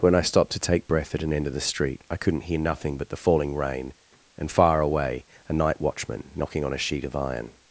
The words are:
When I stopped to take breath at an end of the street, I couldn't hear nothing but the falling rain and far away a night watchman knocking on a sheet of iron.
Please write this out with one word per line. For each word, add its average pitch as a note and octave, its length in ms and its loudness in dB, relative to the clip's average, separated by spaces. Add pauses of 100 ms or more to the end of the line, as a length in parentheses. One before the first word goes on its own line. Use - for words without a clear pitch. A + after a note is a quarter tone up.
When F2+ 140 6
I E2+ 80 4
stopped - 300 4
to E2 60 -6
take F2 280 0
breath D#2+ 260 0
at D#2 80 -4
an D#2 100 -2
end D2 140 0
of C#2 80 -4
the C#2 80 -6
street, - 480 -2
I E2+ 80 -4
couldn't E2 320 0
hear E2+ 80 0
nothing D#2 400 -2
but C#2 120 -6
the C#2+ 60 -6
falling D2 400 2
rain C2+ 380 -4 (460)
and D#2+ 120 -4
far D#2+ 320 4
away D2 460 0 (240)
a D2+ 40 -2
night D#2 280 0
watchman C2+ 440 -6 (100)
knocking D2+ 280 -4
on C2+ 80 -2
a C2+ 60 -4
sheet C#2 260 -4
of C2+ 120 -8
iron. B1+ 340 -4 (220)